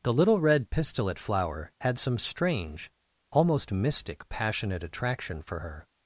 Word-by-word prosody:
The 120 - +1
little 195 - +5
red 150 -6 +3
pistillate 135 - 0
flower 85 -5 -3
had 125 -1 +1
some 125 -1 +2
strange, 85 - -1 0.4
almost 150 -6 +3
mystic 130 +10 0
passionate 110 -4 -2
attraction 95 -1 -5
for 80 +1 -8
her. 80 -2 -12
110 Hz, 140 wpm, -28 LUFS, -, 0.4 s, little